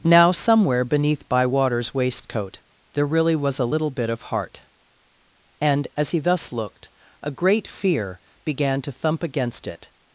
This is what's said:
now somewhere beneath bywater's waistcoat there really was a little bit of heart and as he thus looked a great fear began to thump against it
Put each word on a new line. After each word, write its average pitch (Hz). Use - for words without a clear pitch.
now 170
somewhere 180
beneath 147
bywater's 127
waistcoat 123
there 147
really 165
was 143
a 120
little 156
bit 120
of 113
heart -
and 143
as 151
he 170
thus 175
looked 110
a 147
great 196
fear 110
began 139
to 143
thump 160
against 131
it 85